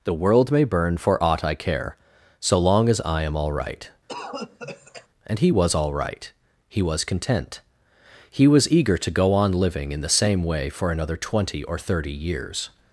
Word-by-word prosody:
'The - - -2
world 115 - +4
may 145 +1 +5
burn 85 - 0
for - - +1
aught - - +1
I - - -1
care, - - -5 0.4
so - - +2
long 100 +6 +4
as 115 - +3
I 80 -1 -3
am 75 -1 -4
all 75 0 -3
right,' 70 -4 -7 1.4
and 110 - -4
he 180 +2 +5
was 85 - +3
all 75 -2 -1
right; 70 - -6 0.4
he 100 - -2
was 80 -2 -1
content, 90 -2 -4 0.7
he 135 - +5
was 145 -3 +6
eager 135 - +3
to - - -4
go 95 +1 +2
on 100 -1 +3
living 85 -6 -2
in 75 +1 -7
the 75 - -6
same 100 -4 +4
way 85 -2 -3
for 90 - -4
another 80 0 -4
twenty 95 -8 -3
or - - -6
thirty 70 -3 -4
years. 80 +3 -6
90 Hz, 185 wpm, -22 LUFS, 80-105 Hz, 1.4 s, was